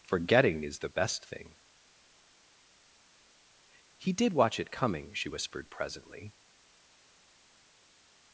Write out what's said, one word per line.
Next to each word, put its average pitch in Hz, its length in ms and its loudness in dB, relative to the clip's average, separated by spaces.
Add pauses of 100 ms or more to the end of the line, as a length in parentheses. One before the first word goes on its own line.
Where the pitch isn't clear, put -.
"Forgetting 92 600 4
is 73 160 -8
the 76 100 -6
best - 340 -2
thing. - 340 -16 (2500)
He - 160 -2
did 226 200 2
watch 120 260 4
it 87 120 -6
coming," 85 420 -2
she - 160 -6
whispered 71 440 -8
presently. - 640 -10 (2000)